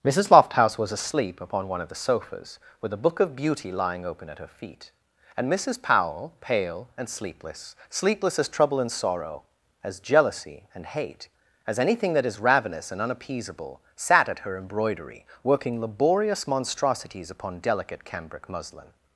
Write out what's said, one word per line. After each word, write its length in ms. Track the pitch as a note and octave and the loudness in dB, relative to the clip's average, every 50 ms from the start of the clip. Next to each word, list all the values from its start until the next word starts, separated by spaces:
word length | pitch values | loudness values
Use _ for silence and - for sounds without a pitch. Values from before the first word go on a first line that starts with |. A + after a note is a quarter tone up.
| - | 2
Missus 260 | C3+ C3+ F#3 G3+ - | 2 2 2 6 10
Lofthouse 500 | F3+ D#3 B2+ - - C3+ A#2 G#2+ - - | 10 10 10 10 4 4 4 4 4 -2
was 120 | A2 F#2+ | -2 -2
asleep 500 | G#2+ - - - - D3+ A#2 F2+ F2 - | -2 -6 -4 -2 0 0 0 -2 -4 -10
upon 260 | F2+ - - G2 F#2+ | -10 -4 -4 -4 -2
one 120 | F#2+ F#2 F2 | -2 -4 -6
of 100 | E2 D#2+ | -6 -8
the 120 | - - | -10 -6
sofas, 560 | - - B2 G#2 - - - G1+ - - - - _ - - _ | 0 0 0 0 0 -6 -14 -14 -14 -16 -20 -20 _ -20 -14 _
with 100 | - G#2 | -6 -6
a 120 | G#2 G2+ A2 | -6 -2 -2
Book 160 | E3 E3 - | -2 2 2
of 160 | G3 E3 C3+ | -2 -2 0
Beauty 360 | B2+ C#3+ D#3 D3 - - F#2+ | -4 -2 -2 -2 -2 -6 -8
lying 320 | F#2 F#2+ F#2 F2+ F2+ F2+ F2+ | -4 -2 -2 -2 -4 -6 -8
open 280 | F2+ D#2+ - - D#2 | -8 -10 -10 -14 -16
at 80 | D2+ - | -14 -14
her 80 | E2 | -14
feet, 420 | D#2 - _ - F#2 - _ - - _ _ _ _ _ _ _ _ _ | -16 -14 _ -16 -16 -16 _ -20 -20 _ _ _ _ _ _ _ _ _
and 100 | - A#2+ | -4 -2
Missus 300 | C3 F3 G3 - C#4 A#3 | -2 -2 -2 -2 -6 -6
Powell, 560 | - - - B2 G2+ F2+ E2 D2 E2 A#2+ E3 _ _ | -6 2 2 4 4 4 0 -4 -8 -12 -14 _ _
pale 480 | - - B2+ G#2 F#2+ F2 E2 F2+ A#2+ - _ | -4 -2 0 0 0 -2 -6 -10 -12 -14 _
and 100 | - - | -12 -10
sleepless 680 | - - - A2 F2+ - _ - D#2+ D2+ - - - - _ - | -10 -8 -8 -8 -10 -10 _ -14 -14 -14 -14 -18 -18 -20 _ -20
sleepless 520 | _ - - - G3 A3 G#3 F#3 F3+ - - | _ -8 0 0 0 0 2 0 0 0 0
as 100 | C#3 - | -2 -2
trouble 300 | - - D3+ C#3 C#3 C3+ | 4 4 4 4 4 0
and 120 | B2 A#2 | -2 -2
sorrow, 520 | - - - F#2+ F2+ F2 D#2 D#2+ D#2 C#2 _ _ _ _ _ _ _ _ - | -2 -2 -2 -2 -2 -2 -4 -8 -10 -12 _ _ _ _ _ _ _ _ -10
as 160 | F#2+ F2+ F2 | -10 -10 -10
jealousy 640 | - - C3+ D#3 D3 A#2+ - - - D#2 D2 D2 - _ _ | -2 6 6 6 6 6 0 -6 -14 -14 -18 -18 -20 _ _
and 140 | - G2 | -16 -14
hate, 420 | - - D3+ C3+ D2 - _ - _ _ _ _ _ _ _ _ | -8 -8 -8 -8 -8 -10 _ -20 _ _ _ _ _ _ _ _
as 100 | - G#2+ | -4 0
anything 360 | A#2 B2+ F3+ A#3 A3+ G#3 F#3 D#3+ | 0 2 2 2 0 0 2 2
that 120 | C#3+ B2 | 2 0
is 140 | A#2+ G2+ G2+ | 0 -4 0
ravenous 520 | G#2 B2+ C3 C#3 A2+ G2+ E2+ D#2+ - - | 4 4 4 4 2 -2 -8 -8 -10 -10
and 80 | F#2+ F#2 | -6 -4
unappeasable 800 | A2 A#2+ B2 - - - C3+ A#2+ G#2+ G2 E2+ - D#2+ C2+ C2 - _ _ _ | -4 -4 -4 -8 -8 -8 -8 -8 -8 -10 -12 -12 -12 -12 -14 -16 _ _ _
sat 320 | - - - F3 E3+ C#3 | -12 4 6 6 6 6
at 120 | - F#2+ - | 4 -4 -6
her 180 | - G2+ F#2+ | -6 -6 -6
embroidery, 680 | F#2+ F#2+ F#2+ G#2 G#2+ A2 A2 G2+ E2 D#2 B1+ - - _ _ - - _ | -6 -8 -4 -2 0 0 0 0 -4 -8 -16 -18 -20 _ _ -20 -4 _
working 360 | B2 C#3+ C#3 - C3 A#2+ A#2 | 2 2 2 2 -4 -4 -4
laborious 680 | A2+ A2 G#2 G2+ C#3 D#3+ F#3 G3+ G#3+ G#3+ G3+ - - | -6 -6 0 2 4 4 4 4 2 0 -2 -4 -2
monstrosities 840 | C#3+ C3+ C3+ B2 - - - - C#3 B2 - - - - G2 E2+ E2+ | -2 -2 -2 -2 -4 -4 0 2 2 2 0 -4 -12 -12 -12 -12 -12
upon 300 | F#2 - - F#2+ F2+ F2 | -12 -8 -8 -8 -8 -2
delicate 440 | - A#2+ A2 F#2+ F2 - F2 - - | 0 0 0 0 -2 -8 -12 -14 -12
cambric 460 | - - F2 E2 D#2+ - C#2+ - - | -10 -10 -10 -10 -10 -14 -16 -12 -10
muslin. 380 | F#2+ E2+ D#2+ - - D2 - - _ _ _ _ _ | -10 -8 -10 -10 -16 -18 -20 -20 _ _ _ _ _